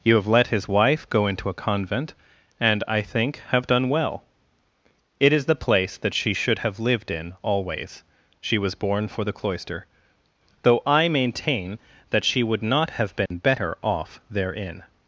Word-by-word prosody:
You 115 0 +6
have 105 -2 +2
let 120 +3 +6
his 110 -4 -2
wife 110 +10 +3
go 105 -3 +2
into 100 0 -3
a - - -5
convent, 105 - -3 0.4
and, 110 -3 +3
I 110 -1 +1
think, 115 +7 -2
have 125 0 +2
done 125 +1 +3
well. 155 +3 -1 1.0
It 140 +1 +7
is 150 -3 +3
the 160 - +3
place 95 -8 +1
that - - -3
she - - +1
should - - +1
have 105 -2 -3
lived 115 -1 0
in 80 +2 -6
always; 100 -3 -4 0.4
she 115 - 0
was 100 -2 -2
born 100 +1 -2
for - - -5
the - - -3
cloister, - - -6 0.8
though 120 -1 +6
I 150 +3 +5
maintain 125 - -1 0.3
that - - +1
she 125 - +3
would 110 -2 -1
not 145 +9 +1
have 105 -6 -3
been 90 -3 -3
better 135 +7 +1
off - - -3
therein. 95 -2 -5
110 Hz, 175 wpm, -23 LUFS, 100-125 Hz, 1.0 s, It